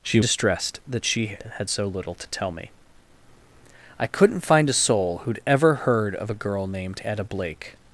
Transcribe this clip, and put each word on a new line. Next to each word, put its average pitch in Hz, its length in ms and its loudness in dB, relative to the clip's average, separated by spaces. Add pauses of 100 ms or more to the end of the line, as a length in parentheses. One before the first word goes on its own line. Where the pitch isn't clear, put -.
She - 180 4
distressed - 640 0
that 117 180 -6
she 104 320 -2 (220)
had 101 120 -4
so 101 180 -2
little 92 280 -6
to - 140 -16
tell 95 220 -4
me. 82 200 -12 (1300)
"I 117 80 0
couldn't 196 380 2
find 156 240 6
a 127 40 2
soul 92 500 2
who'd 113 240 -4
ever 143 280 6
heard 110 400 0
of 107 140 -6
a 110 60 -4
girl 101 320 -4
named 95 380 -6
Etta 107 180 -4
Blake. 95 520 -6 (180)